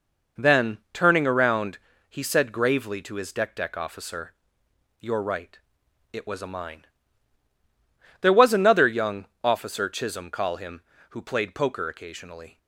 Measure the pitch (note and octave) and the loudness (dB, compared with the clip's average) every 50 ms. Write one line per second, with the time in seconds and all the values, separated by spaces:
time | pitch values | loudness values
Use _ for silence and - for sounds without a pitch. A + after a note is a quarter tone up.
0 | _ _ _ _ _ _ _ - A#2 C#3+ D3 C3 A#2+ A2+ G#2 - _ _ - - | _ _ _ _ _ _ _ 2 4 6 6 6 4 0 -4 -8 _ _ -6 2
1 | F3 F3 E3+ E3 D3 C3+ B2+ B2+ B2+ B2 A2+ G#2+ G#2 G2+ F2+ - _ _ _ _ | 4 4 4 4 2 2 4 4 4 4 2 0 -2 -4 -8 -12 _ _ _ _
2 | _ _ - C#3+ C#3 - - D#3+ C#3 A#2 G#2 A2+ A#2 B2 C#3 C3+ A#2 G#2+ G2+ G2 | _ _ -10 -8 -8 0 2 2 2 2 0 0 2 2 2 0 -2 -6 -8 -8
3 | F#2 - G#2 G2+ F#2+ F#2 - - A2 - _ - F2 E2 - F2 E2 D#2+ - - | -8 -8 -8 -8 -8 -6 -4 -4 -4 -4 _ -8 -8 -6 -6 -8 -8 -8 -10 -12
4 | - - - E2+ E2 - _ _ _ _ _ _ _ _ _ _ _ _ _ _ | -14 -10 -10 -10 -12 -12 _ _ _ _ _ _ _ _ _ _ _ _ _ _
5 | - A2+ A2+ G#2+ G2 G2+ G2 E2+ F2 _ - - _ _ _ _ _ _ _ _ | -6 -4 -4 -2 -2 -2 -4 -6 -8 _ -20 -20 _ _ _ _ _ _ _ _
6 | _ _ - - - G#2 G2+ F#2 F#2+ F#2 F#2+ F2+ E2+ E2 D#2+ D#2+ _ _ _ _ | _ _ -12 -10 -8 -8 -8 -8 -8 -10 -10 -10 -10 -10 -12 -16 _ _ _ _
7 | _ _ _ _ _ _ _ _ _ _ _ _ _ _ _ _ _ _ _ _ | _ _ _ _ _ _ _ _ _ _ _ _ _ _ _ _ _ _ _ _
8 | _ - _ _ - F#3 F#3+ G#3+ B3 A#3+ A3 G3 F#3+ G#3+ A3+ F3+ C#3+ A#2+ A2+ A2+ | _ -20 _ _ 2 4 8 8 6 6 6 4 4 6 6 6 6 4 4 0
9 | A2 G#2+ G2+ G2+ F#2+ _ _ _ - A#2+ A2+ - - G#2 - - G2+ F#2+ - - | -2 -2 -4 -6 -12 _ _ _ 2 2 2 2 -2 -12 -4 -4 -4 -4 -4 -6
10 | B2+ A2 F2 F#2 F2 E2+ - - G2+ F2+ F2 F2 F#2+ F2 F2 E2+ _ _ _ _ | -6 -6 -6 -8 -12 -10 -6 -4 -4 -4 -4 -6 -8 -12 -12 -14 _ _ _ _
11 | - _ - A#2+ - - C3+ A#2 G#2+ G2 _ - D3 C3 - - E2+ E2 D#2 - | -20 _ -16 -14 -10 -4 -2 -2 -2 -4 _ -4 -4 -4 -2 -4 -8 -8 -8 -12
12 | F#2 E2+ D#2+ - - F2 E2+ E2 E2 D#2+ _ _ _ | -16 -14 -14 -14 -16 -16 -18 -18 -18 -20 _ _ _